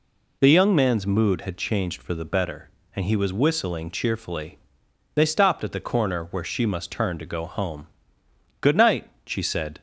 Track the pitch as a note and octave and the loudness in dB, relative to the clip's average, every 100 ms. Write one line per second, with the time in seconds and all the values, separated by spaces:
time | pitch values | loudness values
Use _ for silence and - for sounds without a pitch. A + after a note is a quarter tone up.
0 | _ _ _ _ C#3 E3 G3+ F3 C3 A#2 | _ _ _ _ 6 6 6 4 4 2
1 | F#2+ G2+ G#2+ F2+ - F2+ - G#2 F#2 - | 2 2 2 2 -4 -8 -2 -2 -2 -6
2 | - E2 D#2 F#2+ F2 D2+ - _ _ - | -6 -6 -2 -2 -2 -6 -14 _ _ -6
3 | F2+ G#2+ G2 G2 D3+ D#3 F#2 E2 E2+ - | -2 0 0 0 0 0 -4 -4 -6 -4
4 | A#2 A2+ - E2 D2+ - _ _ _ _ | -2 -2 -6 -8 -8 -14 _ _ _ _
5 | _ - D#3 - G3 - G#2 F#2+ - B2 | _ 0 0 2 2 2 -4 -6 -2 -2
6 | G#2 F2 E2 F#2 E2+ - A2+ F2 - - | 0 -2 -4 -6 -6 -2 -2 -2 -6 -4
7 | G#2+ E2+ E2+ E2+ E2 - F#2 D2+ D2+ _ | -2 -2 -6 -6 -6 -4 -4 -6 -12 _
8 | _ _ _ _ _ _ C#3+ D#3+ A#3 C3+ | _ _ _ _ _ _ 2 4 4 2
9 | - _ - - F2 F2 D#2 D#2 | -6 _ -8 -6 -2 -2 -4 -6